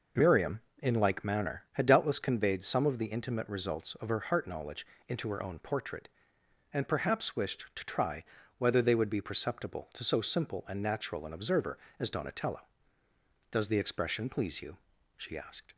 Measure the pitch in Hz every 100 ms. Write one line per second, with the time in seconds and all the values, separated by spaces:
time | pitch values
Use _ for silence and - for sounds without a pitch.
0 | _ 117 160 127 80 104 _ _ 135 117
1 | 101 98 104 104 95 - _ - 127 135
2 | 151 135 - 117 101 95 - 127 143 123
3 | 113 113 120 117 - 101 92 80 - -
4 | 110 110 - 170 - 82 73 73 - -
5 | - 123 110 101 95 85 - 139 - 85
6 | - _ _ _ _ _ _ 143 135 151
7 | 175 220 - - 101 - - - - -
8 | 98 76 - - - _ 123 123 120 117
9 | 107 101 - 101 - - 98 - - -
10 | 120 120 - 170 156 92 - 98 104 110
11 | - 78 78 80 117 180 80 69 - _
12 | 120 85 67 - 139 78 - _ _ _
13 | _ _ _ _ _ 113 104 107 - -
14 | 82 - 95 - 95 - 71 - _ _
15 | _ _ - 78 - - -